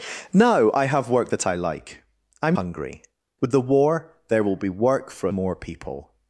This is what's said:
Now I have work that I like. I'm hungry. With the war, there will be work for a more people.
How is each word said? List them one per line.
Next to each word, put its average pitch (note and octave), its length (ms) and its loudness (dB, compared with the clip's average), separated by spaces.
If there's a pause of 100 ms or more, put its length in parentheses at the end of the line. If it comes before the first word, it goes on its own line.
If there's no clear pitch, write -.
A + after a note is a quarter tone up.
(320)
Now F#3 400 6
I C#3 120 2
have C3 240 0
work A#2+ 220 2
that - 180 -2
I F2+ 80 0
like. E2+ 480 -6 (400)
I'm D#3+ 160 2
hungry. D#2+ 500 -6 (380)
With B2+ 120 -2
the C#3 80 4
war, C#3 540 0 (140)
there A2 160 2
will G2 120 0
be G2 140 -4
work A#2+ 400 0
for - 180 -6
a F2+ 40 0
more F#2+ 260 -4
people. C#2 540 -14 (180)